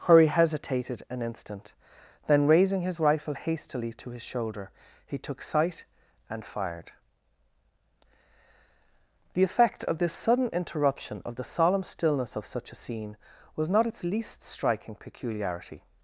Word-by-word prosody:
Hurry 165 -2 +9
hesitated 145 -6 0
an 125 -1 -6
instant; 115 -3 -7 0.5
then 145 -1 +5
raising 190 +4 +5
his 180 -1 -4
rifle 150 -1 +1
hastily 130 -7 -4
to 120 - -11
his 120 -1 -8
shoulder, 110 -5 -6 0.3
he - - -6
took - - -8
sight 165 +3 0 0.4
and 110 0 -7
fired. 85 -6 -7 2.4
The 185 - +3
effect 230 +6 +3
of 165 - -2
this 175 -2 +2
sudden 245 +1 +4
interruption 150 -6 -2
of 120 - -8
the 125 - -6
solemn 175 +8 +3
stillness 145 -9 0
of - - -6
such - - -2
a - - -11
scene 110 -3 -1 0.4
was 155 +1 -2
not 220 +4 +4
its 230 - -1
least 205 +6 +1
striking - - +1
peculiarity. 105 -7 -7
150 Hz, 140 wpm, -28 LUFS, 115-175 Hz, 2.4 s, Hurry